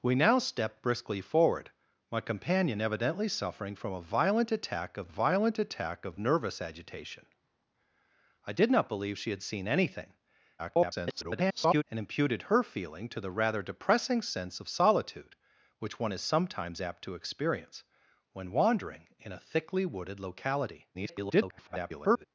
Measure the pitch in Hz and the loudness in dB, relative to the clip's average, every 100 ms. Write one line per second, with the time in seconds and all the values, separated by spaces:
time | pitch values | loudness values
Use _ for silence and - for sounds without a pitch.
0 | 123 127 170 254 - - 110 - 123 120 | 4 6 6 6 2 -2 -2 0 0 0
1 | - 101 - 160 160 78 - _ _ _ | -2 -6 0 4 4 4 -6 _ _ _
2 | _ 113 - 104 - 185 175 104 110 107 | _ -4 -2 -4 0 2 2 2 0 2
3 | 120 185 214 - 92 - 101 101 110 92 | 0 0 -2 -2 -4 -4 -8 -4 -6 -6
4 | 87 110 165 220 226 220 - 87 90 - | -2 2 4 4 2 -2 -2 -4 -4 -8
5 | 90 82 123 185 220 220 208 - 82 87 | -8 0 2 4 2 0 -4 -4 -4 -4
6 | 98 87 110 160 107 - 82 80 85 76 | -8 -2 0 2 0 -4 -8 -8 -14 -12
7 | 76 - _ _ _ _ _ _ _ _ | -12 -14 _ _ _ _ _ _ _ _
8 | _ _ _ _ - 107 226 254 - 104 | _ _ _ _ -6 2 4 4 2 -2
9 | 101 101 - 98 - 101 95 147 180 - | -2 -2 -4 -4 -4 -6 0 2 0 -2
10 | 85 _ _ _ _ _ 85 170 87 90 | -14 _ _ _ _ _ -2 2 2 0
11 | 87 - - - 185 - 160 151 - 113 | -6 -6 -6 0 0 2 2 2 2 -6
12 | 101 - 143 110 - 233 226 - 85 80 | -4 0 0 0 2 2 2 -6 -6 -8
13 | 117 - 95 92 110 107 95 - - 233 | -8 -6 -4 0 0 0 -6 -4 2 4
14 | - 247 - - 90 - - - 190 185 | 4 -2 -2 -6 -6 -8 -10 4 6 6
15 | - 82 - - _ _ _ _ 110 - | 0 -10 -18 -20 _ _ _ _ -8 -2
16 | 113 92 - 156 180 - 87 85 90 - | -2 -2 2 2 2 -4 -6 -4 -6 -6
17 | - 87 - - 156 104 - - _ _ | -10 -8 -8 -4 -2 -2 -8 -20 _ _
18 | _ _ _ 98 92 113 196 226 87 76 | _ _ _ -10 -2 2 4 2 -2 -12
19 | - _ 107 92 - 160 160 185 185 101 | -20 _ -12 -12 -4 -4 0 -2 -2 -4
20 | 87 98 95 90 135 139 120 - _ 87 | -8 -8 -8 -6 -4 -2 -4 -8 _ -8
21 | 98 - 101 170 95 - - 90 85 160 | -8 -6 2 2 2 -8 -10 -8 -6 -2
22 | 190 233 - | 2 2 2